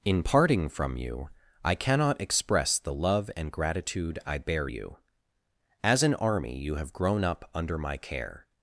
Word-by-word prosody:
In 95 -4 +2
parting 140 - +5
from 70 -3 -4
you 60 +3 -8 0.3
I - - +3
cannot 145 +2 +2
express 100 - +3
the - - -6
love 95 +8 +1
and 80 -2 -6
gratitude 80 +1 -3
I - - -3
bear 80 -4 -2
you. 70 - -10 0.8
As 125 +7 +6
an 150 -2 +5
army 105 - -1
you 75 +2 -5
have 75 -4 -7
grown 95 +2 +1
up 85 -1 -3
under 85 0 -3
my 70 -2 -5
care. - - -8
85 Hz, 165 wpm, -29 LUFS, 75-105 Hz, 0.8 s, As